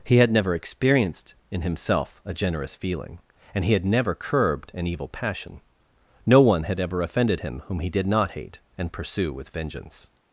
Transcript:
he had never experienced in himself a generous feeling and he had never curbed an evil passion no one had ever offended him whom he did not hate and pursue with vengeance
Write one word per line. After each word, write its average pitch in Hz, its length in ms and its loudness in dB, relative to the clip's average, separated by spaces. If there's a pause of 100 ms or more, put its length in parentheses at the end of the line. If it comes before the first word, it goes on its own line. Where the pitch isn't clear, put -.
he 123 140 6
had 120 140 6
never 95 240 2
experienced 123 800 0 (140)
in 87 140 -6
himself 80 640 -2
a 101 80 -8
generous 82 420 -4
feeling 87 440 -6 (360)
and 95 100 0
he 110 80 2
had 92 120 2
never 107 300 2
curbed 90 600 -2
an 87 120 -4
evil 85 220 -4
passion - 520 -8 (640)
no 127 160 8
one 92 240 6
had 92 140 -2
ever 90 220 -2
offended 101 400 0
him 67 260 -8
whom 92 120 -4
he 85 100 -4
did 95 180 0
not 101 260 0
hate - 280 -12 (160)
and 87 160 -6
pursue 85 400 -4
with 67 160 -10
vengeance - 640 -10 (220)